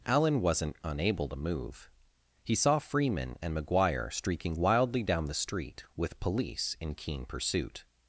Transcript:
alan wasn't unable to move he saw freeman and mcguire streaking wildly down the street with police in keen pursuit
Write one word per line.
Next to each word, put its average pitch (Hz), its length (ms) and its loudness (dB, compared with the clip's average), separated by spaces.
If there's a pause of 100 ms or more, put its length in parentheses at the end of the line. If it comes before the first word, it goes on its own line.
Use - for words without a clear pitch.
alan 143 360 4
wasn't 82 420 2
unable 80 460 0
to 64 60 -6
move 69 540 -4 (540)
he 117 120 2
saw 147 240 4
freeman 107 640 0
and 80 160 -2
mcguire 78 560 2
streaking 82 420 -2
wildly 117 480 2
down 85 220 0
the 73 100 -4
street - 500 -6 (120)
with - 240 -2
police 107 600 -2
in 76 140 -4
keen 69 300 -6
pursuit - 600 -4 (240)